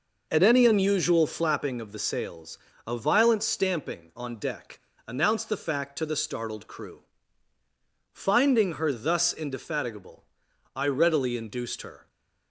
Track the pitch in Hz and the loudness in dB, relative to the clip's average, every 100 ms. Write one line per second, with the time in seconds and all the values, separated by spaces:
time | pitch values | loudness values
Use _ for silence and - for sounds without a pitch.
0 | _ _ _ 160 202 247 240 208 190 202 | _ _ _ 4 6 8 6 6 4 2
1 | 147 170 156 - 165 139 143 123 107 101 | 4 4 2 0 0 0 -2 -4 -8 -6
2 | - 131 104 85 80 - _ _ - 120 | -4 -2 -4 -8 -16 -20 _ _ -6 -2
3 | 123 190 233 220 - - 190 170 135 95 | 2 4 4 2 -2 -2 -2 -2 -4 -10
4 | 82 - 120 113 135 104 - - _ _ | -12 -10 -8 -4 -6 -6 -14 -20 _ _
5 | - 123 180 220 - 202 - 143 139 - | -10 -2 0 -2 -4 -6 -2 -4 -6 -6
6 | 147 156 - 127 113 110 - - 101 85 | -4 -4 -4 -6 -6 -8 -10 -12 -12 -14
7 | _ _ _ _ _ _ _ _ _ _ | _ _ _ _ _ _ _ _ _ _
8 | _ - - 214 285 240 196 135 156 120 | _ -6 0 4 4 4 2 0 -2 0
9 | 127 170 - - 151 127 - 156 123 107 | -2 0 -2 -4 -6 -8 -6 -4 -4 -8
10 | 92 82 _ _ _ _ _ 127 143 131 | -14 -20 _ _ _ _ _ -4 -2 2
11 | 165 156 127 120 113 120 120 - 92 73 | 4 4 0 -2 -4 -6 -6 -8 -12 -16
12 | _ _ _ _ _ | _ _ _ _ _